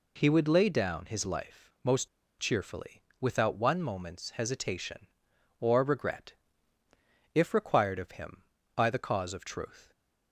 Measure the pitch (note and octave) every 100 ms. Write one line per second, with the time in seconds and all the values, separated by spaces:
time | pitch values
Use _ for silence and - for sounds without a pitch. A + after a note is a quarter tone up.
0 | _ - D3 D#3+ D3+ E3+ G#3+ C#3 F#2+ E2
1 | F#2 A2 G2+ E2 - - - _ B2 C3
2 | - _ _ _ - A2 - F2 - -
3 | _ _ B2+ - A2 F#2+ A#2+ F3 D3+ F#2+
4 | F2 F2 - - A#2 C3 - F2+ - -
5 | - _ _ _ _ _ A#2 A#2+ C#3 C#3
6 | G2+ - - _ _ _ _ _ _ _
7 | _ _ _ D#3 E3+ A3 - B2+ G2+ F#2+
8 | F2+ - E2+ - _ _ _ - A#2 A#2+
9 | - G#2 F2+ F#2 - - - - _ _
10 | _ _ _